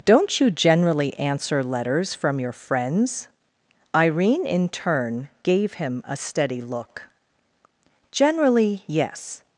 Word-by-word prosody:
"Don't 255 - +6
you 275 -4 +5
generally 165 - +3
answer 140 0 -1
letters 130 +8 -2
from 140 -3 -2
your 125 -1 -4
friends?" 155 - -2 0.7
Irene, 175 - +3
in 180 0 0
turn, 130 -7 -3
gave 195 +3 +1
him 130 -7 -5
a 140 - -5
steady 140 -3 -3
look. 120 -2 -10 1.0
"Generally, 245 -9 +3
yes. 155 -2 -4
160 Hz, 115 wpm, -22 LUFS, 130-200 Hz, 1.0 s, Don't